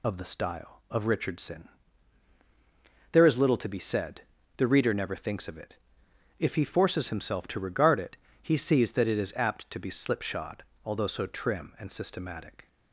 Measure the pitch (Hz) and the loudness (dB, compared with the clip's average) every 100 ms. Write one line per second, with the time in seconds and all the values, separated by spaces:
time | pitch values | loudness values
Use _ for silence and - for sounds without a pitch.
0 | 117 92 92 - 92 85 - - _ 117 | -2 -4 -6 -2 -4 -4 -12 -20 _ -4
1 | 107 107 - 87 - 78 - _ _ _ | 0 -2 -2 -4 -6 -6 -16 _ _ _
2 | _ _ _ _ _ _ _ _ _ _ | _ _ _ _ _ _ _ _ _ _
3 | _ 160 165 120 135 120 98 95 - 110 | _ 8 8 8 4 2 -2 -4 -2 -2
4 | 80 - _ _ _ - 127 139 120 101 | -4 -12 _ _ _ -2 4 6 4 2
5 | 95 95 - 101 - 78 - - _ _ | -2 -4 -4 -4 -6 -10 -18 -20 _ _
6 | _ _ _ _ 160 - 143 175 190 160 | _ _ _ _ -2 0 0 2 2 2
7 | - 107 - 98 - 104 95 87 156 131 | -2 -2 -2 -4 -6 -8 -6 2 2 2
8 | 90 - _ _ - 156 - 147 113 - | -4 -14 _ _ -2 0 4 4 4 2
9 | 113 107 95 - 117 - - 92 95 - | 2 2 -2 -2 -4 -4 -12 -10 -6 -4
10 | - 120 - 90 78 80 - _ 113 107 | -2 -4 -4 -6 -8 -14 -20 _ -6 -2
11 | 104 - 95 - 131 95 73 - 98 - | -2 -2 -4 -4 -4 -4 -8 -14 -8 -6
12 | 98 - 90 85 - - _ _ _ | -6 -6 -10 -10 -14 -20 _ _ _